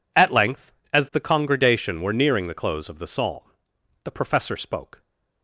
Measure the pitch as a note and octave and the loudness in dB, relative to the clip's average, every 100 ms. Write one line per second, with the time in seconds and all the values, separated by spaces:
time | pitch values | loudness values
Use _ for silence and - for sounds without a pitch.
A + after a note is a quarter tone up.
0 | _ - F3+ B2+ G#2+ C3+ _ _ _ D3 | _ 2 4 4 2 -2 _ _ _ 0
1 | C#3 D3+ - D#3+ D3 C3+ C3 A2+ - E2 | 0 -4 0 0 0 2 4 2 -2 -4
2 | F#2 A2+ D3 A2+ F2 E2 G2+ D#2 D2+ D#2 | -2 0 2 2 -2 -4 -4 -4 -8 -12
3 | E2 - A2 C#2+ _ _ _ _ _ _ | -8 -4 -4 -6 _ _ _ _ _ _
4 | - - C3+ C#3 - G2+ - D#2 - - | -16 -8 -2 -2 -2 -8 -6 -8 -8 -20
5 | _ _ _ _ | _ _ _ _